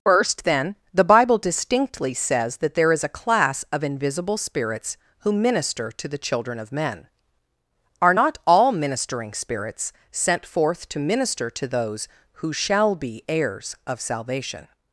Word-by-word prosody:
First, - - +4
then, 165 +9 +1 0.2
the 190 0 +5
Bible 230 +5 +8
distinctly 200 - -1
says 120 0 0
that 155 -2 -2
there 165 -1 +4
is 160 -2 +2
a 150 - -4
class 220 - +2
of 150 +1 -2
invisible 145 +8 -3
spirits - - -4 0.2
who 210 - 0
minister 210 - 0
to 115 - -9
the 145 -1 -7
children 120 -3 -4
of 110 -1 -11
men: 150 +1 -4 0.9
"Are 180 +1 +7
not 305 +10 +3
all 225 +10 +8
ministering 125 - -4
spirits, - - -5 0.2
sent 175 -1 +1
forth 165 0 -1
to 150 - -5
minister 225 - -1
to 140 - -6
those 115 -4 -4 0.3
who 160 -1 -6
shall 205 +4 +2
be 125 -9 -10
heirs 160 0 -3
of - - -5
salvation?" 125 +3 -6
155 Hz, 155 wpm, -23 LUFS, 130-200 Hz, 0.9 s, Bible